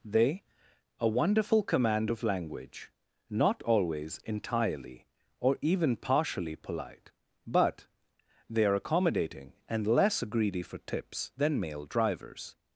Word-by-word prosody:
They 115 - +2 0.6
a 115 - +3
wonderful 210 - +3
command 110 - +2
of 115 -1 -3
language, 85 - -4 0.4
not - - +2
always 85 -7 0
entirely 105 - -3 0.3
or 130 +2 +3
even 160 -6 +2
partially 110 - 0
polite, - - -9 0.4
but - - +2 0.6
they 115 -1 +3
are 100 -1 +4
accommodating 100 - 0
and 110 -2 -2
less 200 - +4
greedy 105 -4 0
for - - -10
tips - - -6
than 145 +2 +1
male 75 -1 -5
drivers. - - -2
110 Hz, 120 wpm, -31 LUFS, 90-130 Hz, 0.6 s, are